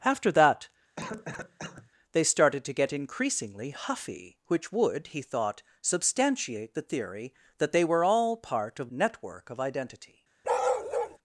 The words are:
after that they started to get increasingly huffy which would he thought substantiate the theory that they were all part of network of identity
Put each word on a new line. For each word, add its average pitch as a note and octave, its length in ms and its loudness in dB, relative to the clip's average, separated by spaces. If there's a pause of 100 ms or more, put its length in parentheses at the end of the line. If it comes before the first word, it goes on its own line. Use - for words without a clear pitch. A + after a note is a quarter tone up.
after B3+ 280 2
that D3+ 360 6 (1400)
they E3 120 4
started C#3+ 400 4
to C#3 100 -8
get C#3 180 2
increasingly C#3 760 -6
huffy F#2 680 -10 (100)
which E3+ 240 0
would F3+ 360 0
he D3 140 -8
thought A2 400 -2 (200)
substantiate F3 920 0
the - 80 -4
theory A2 520 -6 (240)
that D3+ 140 0
they E3+ 120 4
were E3 200 4
all A3+ 320 4
part A#2 440 -4
of B2 120 -8
network B2 580 -4
of A#2+ 100 -10
identity C3 600 -8 (1040)